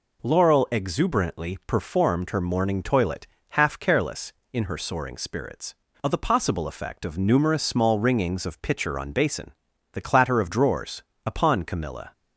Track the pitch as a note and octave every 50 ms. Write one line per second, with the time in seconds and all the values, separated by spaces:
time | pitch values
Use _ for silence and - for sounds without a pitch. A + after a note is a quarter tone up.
0 | _ _ _ _ - A#2+ D3+ F3 F3+ E3 D3+ C#3 B2 - A#2+ A2 F#2+ F#2 E2 -
1 | F3+ F#3+ C#3+ G#2+ F2+ E2 - - E2+ F2 F#2+ - _ - - G#2 - - - F3+
2 | F3 B2+ F2+ E2+ F2+ - - G2+ F2+ F2+ F2 F#2 F#2+ G2 G2 F#2+ F2 - - C3+
3 | A#2 F2 - - - _ _ _ _ _ - - D3+ D3 - - - - E3+ B2+
4 | F2 C2+ - - - - _ _ _ _ - B2 G#2+ E2+ E2 D2 - - F#2+ E2
5 | C#2+ C2 B1 - - - - E2 B1 - G1+ _ - - - _ _ _ _ _
6 | - C#3+ F#3 - - - A3+ B3 - - G2+ E2+ D#2 D2+ - - - C#2 - _
7 | - F2 D2 F#2 F#2+ G2+ A#2+ C#3 D3+ D#3 D#3+ D3 - - - A#2+ A2+ A2+ A2 G#2
8 | G#2+ B2+ B2+ A2+ F#2 E2+ F#2 F#2 - F#2 D#2+ _ - - C#3+ - - E2+ C#2+ C2+
9 | C#2 C#2+ D2 B2 D3+ D3 - - - - - _ _ _ _ _ _ _ _ G#2+
10 | - - - C3 B2+ A#2+ B2+ A#2 G2 E2 F2+ A2+ C#3+ C3 F2+ C2+ G#1+ - - -
11 | _ _ _ _ _ A#2+ - - E3+ D#3+ C3+ G2 E2 - - F2 D#2 C#2+ B1+ A#1
12 | - - _ _ _ _ _